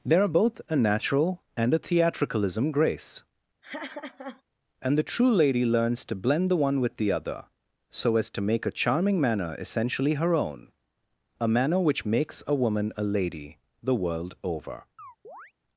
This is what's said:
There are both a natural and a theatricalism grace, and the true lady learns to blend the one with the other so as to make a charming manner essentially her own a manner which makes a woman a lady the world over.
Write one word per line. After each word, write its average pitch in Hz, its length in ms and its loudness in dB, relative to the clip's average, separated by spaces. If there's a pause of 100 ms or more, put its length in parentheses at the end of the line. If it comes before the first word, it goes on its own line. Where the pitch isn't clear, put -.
There 165 200 4
are 185 100 0
both 202 380 2
a 156 80 2
natural 139 640 2 (140)
and 117 160 2
a 160 40 2
theatricalism 143 920 0
grace, 135 520 -2 (1600)
and 143 180 -2
the 151 80 -4
true 254 240 4
lady 139 340 4
learns 117 420 2
to 101 100 -4
blend 147 340 0
the 180 60 2
one 139 240 0
with 120 160 -2
the 104 160 0
other 73 320 -4 (440)
so 113 280 0
as 110 140 0
to - 100 -4
make 110 240 0
a 101 60 0
charming 180 500 0
manner 101 380 0
essentially 135 560 -2
her 165 200 0
own 73 360 -4 (680)
a 117 80 0
manner 131 320 2
which 160 260 0
makes 113 420 0
a 147 80 0
woman 107 420 0
a 107 60 -2
lady 87 540 -2 (240)
the 127 140 0
world 87 480 -2
over. 76 420 -6 (920)